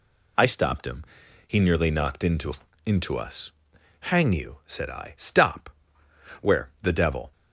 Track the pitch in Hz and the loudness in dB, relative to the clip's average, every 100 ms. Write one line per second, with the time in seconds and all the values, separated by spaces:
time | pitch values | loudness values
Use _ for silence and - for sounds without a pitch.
0 | _ _ _ - 123 - 69 65 62 64 | _ _ _ 2 2 2 -2 -4 -8 -12
1 | - - - - _ 107 90 82 82 78 | -16 -20 -20 -20 _ 2 2 4 2 0
2 | 73 - 87 82 71 - _ _ - 98 | -2 -2 -2 -2 -4 -10 _ _ -2 -2
3 | - 64 53 - - _ _ _ _ _ | -2 -6 -6 -8 -10 _ _ _ _ _
4 | - 175 147 85 58 - - - 65 - | -2 2 2 0 -4 -16 -12 -8 -8 -10
5 | - - - - 151 - - _ _ _ | -14 -2 2 4 4 0 -20 _ _ _
6 | _ _ - - 101 80 - _ 92 85 | _ _ -20 -4 2 2 0 _ -2 2
7 | 82 64 - _ _ | 0 -2 -12 _ _